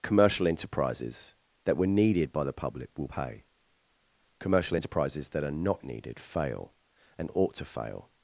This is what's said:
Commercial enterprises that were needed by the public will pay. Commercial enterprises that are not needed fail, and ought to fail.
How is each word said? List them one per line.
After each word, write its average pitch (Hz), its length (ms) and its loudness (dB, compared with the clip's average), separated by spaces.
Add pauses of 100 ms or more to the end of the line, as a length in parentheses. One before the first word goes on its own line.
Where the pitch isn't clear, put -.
Commercial 101 440 6
enterprises 64 880 -2 (300)
that 82 120 2
were 92 100 4
needed 98 440 4
by 76 120 0
the 69 100 -2
public 62 440 -6
will 71 100 -6
pay. 60 400 -8 (920)
Commercial 92 380 2
enterprises 76 580 -2
that 73 140 -2
are 71 60 -2
not 85 340 -2
needed 58 340 -10
fail, 58 540 -4 (440)
and 82 180 -6
ought 95 200 2
to - 100 -8
fail. 53 460 -10 (140)